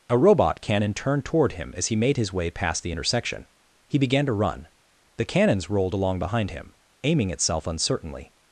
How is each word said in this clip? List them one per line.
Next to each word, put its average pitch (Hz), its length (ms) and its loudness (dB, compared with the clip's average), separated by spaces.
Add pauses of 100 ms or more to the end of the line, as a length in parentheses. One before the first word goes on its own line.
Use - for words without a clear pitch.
A 123 80 4
robot 131 440 6
cannon 104 320 0
turned 139 320 -2
toward 143 280 2
him 69 240 -10
as 90 100 -4
he 117 80 -2
made 120 220 2
his 104 160 -2
way 87 160 -2
past - 340 -4
the 87 80 -6
intersection. 80 580 -4 (400)
He 147 120 0
began 135 260 2
to 131 80 0
run. 87 360 -2 (480)
The 113 80 -2
cannons 156 440 2
rolled 98 240 0
along 95 260 0
behind 95 320 -2
him, - 260 -14 (280)
aiming 135 260 2
itself - 380 -2
uncertainly. 80 640 -6 (200)